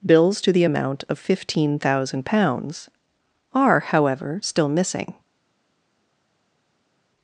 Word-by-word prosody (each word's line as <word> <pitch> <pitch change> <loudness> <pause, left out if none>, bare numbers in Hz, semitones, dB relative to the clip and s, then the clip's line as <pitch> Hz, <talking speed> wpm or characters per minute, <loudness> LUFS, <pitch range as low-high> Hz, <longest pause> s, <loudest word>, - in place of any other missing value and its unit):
Bills 170 +4 +5
to 190 - +3
the 180 -2 +4
amount 140 -4 -1
of - - -4
fifteen 155 -6 -1
thousand 135 -2 -2
pounds 185 -6 -2 0.6
are, 265 -2 +5
however, 145 0 -1
still 165 -7 0
missing. 180 +5 -3
160 Hz, 100 wpm, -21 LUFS, 145-185 Hz, 0.6 s, Bills